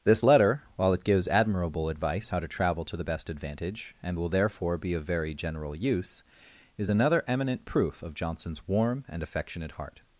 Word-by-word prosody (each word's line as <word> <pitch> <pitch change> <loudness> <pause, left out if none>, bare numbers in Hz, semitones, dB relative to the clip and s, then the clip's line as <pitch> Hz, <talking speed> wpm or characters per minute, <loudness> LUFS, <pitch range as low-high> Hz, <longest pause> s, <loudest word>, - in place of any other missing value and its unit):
This 110 +1 +6
letter, 145 +1 +8
while 95 0 +4
it 90 0 -4
gives 95 -3 +3
admirable 90 -7 +2
advice 80 +9 -2
how 90 -7 -1
to 85 - -6
travel 85 -1 0
to - - -6
the - - -5
best - - -4
advantage, 80 +7 -8
and 90 0 -4
will 85 0 -2
therefore 95 -2 +1
be 90 +2 -4
of 85 -3 -2
very 80 -1 -2
general 75 -1 -6
use, 120 - -1 0.6
is 105 0 0
another 145 +11 +4
eminent 130 0 -1
proof - - 0
of 85 -3 -10
Johnson's 80 -1 -6
warm 115 +7 +1
and 85 -1 -7
affectionate 80 0 -6
heart. - - -12
90 Hz, 190 wpm, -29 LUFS, 80-105 Hz, 0.6 s, letter